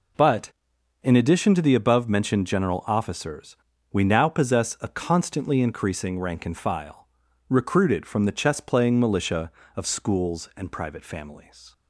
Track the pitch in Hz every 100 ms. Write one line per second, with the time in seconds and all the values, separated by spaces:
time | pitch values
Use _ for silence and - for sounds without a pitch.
0 | _ - 147 110 - _ _ _ _ _
1 | 131 123 120 175 214 185 156 120 113 120
2 | 117 104 104 104 90 98 95 90 - 107
3 | 110 87 82 76 - - _ _ _ 101
4 | 98 110 156 156 127 120 113 - - -
5 | - 175 - 151 - 135 120 - 101 92
6 | 92 90 90 80 92 85 107 82 73 -
7 | _ _ _ _ _ 127 - 185 185 87
8 | - 110 101 - 143 143 - 123 120 120
9 | 120 95 - 82 80 _ - - - -
10 | - 98 87 82 - - 92 - 80 78
11 | - 80 73 76 - - - _